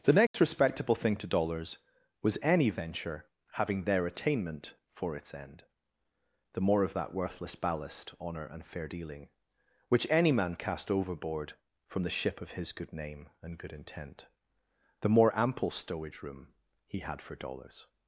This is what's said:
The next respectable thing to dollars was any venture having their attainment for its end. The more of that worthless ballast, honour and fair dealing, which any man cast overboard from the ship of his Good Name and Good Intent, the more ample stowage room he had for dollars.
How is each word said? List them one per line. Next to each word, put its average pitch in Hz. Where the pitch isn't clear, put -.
The 151
next 214
respectable 131
thing 107
to -
dollars 82
was 107
any 151
venture 82
having 101
their 92
attainment 87
for 85
its -
end. 69
The -
more 101
of -
that 73
worthless 90
ballast, 80
honour 82
and 78
fair 82
dealing, 76
which -
any 160
man 92
cast -
overboard 85
from -
the 87
ship -
of 85
his 85
Good -
Name 76
and 85
Good 80
Intent, 73
the 101
more 113
ample 113
stowage 80
room 71
he 95
had 73
for -
dollars. -